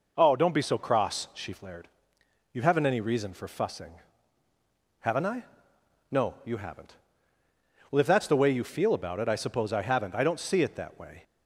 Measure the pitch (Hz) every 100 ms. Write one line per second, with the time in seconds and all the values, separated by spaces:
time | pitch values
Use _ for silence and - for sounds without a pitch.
0 | _ - 160 131 170 151 - 120 - 117
1 | 95 - - - - 95 95 85 - _
2 | _ _ _ _ _ 127 127 160 147 123
3 | 107 117 101 87 98 - 117 - 85 82
4 | _ _ _ _ _ _ _ _ _ _
5 | 117 117 190 247 - _ _ _ _ _
6 | _ 131 110 - 110 113 95 76 - -
7 | _ _ _ _ _ _ _ _ - 139
8 | 143 202 - 139 139 127 - - 208 139
9 | 90 90 113 - 131 127 107 107 98 127
10 | 101 101 143 170 - 190 135 - 82 -
11 | 80 78 _ _